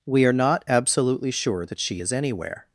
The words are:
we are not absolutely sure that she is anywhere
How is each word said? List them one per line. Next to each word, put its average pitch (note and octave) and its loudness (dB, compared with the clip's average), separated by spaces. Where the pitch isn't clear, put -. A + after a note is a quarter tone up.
we C3 4
are B2 6
not C3 2
absolutely B2+ 0
sure F#2 -4
that - -10
she F2+ -6
is F#2 -4
anywhere B2+ -4